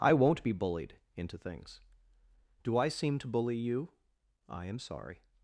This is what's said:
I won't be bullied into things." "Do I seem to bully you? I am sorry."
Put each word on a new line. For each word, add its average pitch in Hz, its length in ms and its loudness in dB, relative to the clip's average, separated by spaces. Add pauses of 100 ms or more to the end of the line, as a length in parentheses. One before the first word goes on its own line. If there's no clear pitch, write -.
I 151 120 6
won't 147 300 6
be 110 120 0
bullied 87 440 -4 (180)
into 90 220 -8
things." - 440 -12 (800)
"Do 117 140 2
I 135 100 4
seem 147 300 0
to 135 100 -6
bully 120 300 0
you? 120 340 -2 (560)
I 87 180 -8
am 107 140 -6
sorry." 78 420 -12 (220)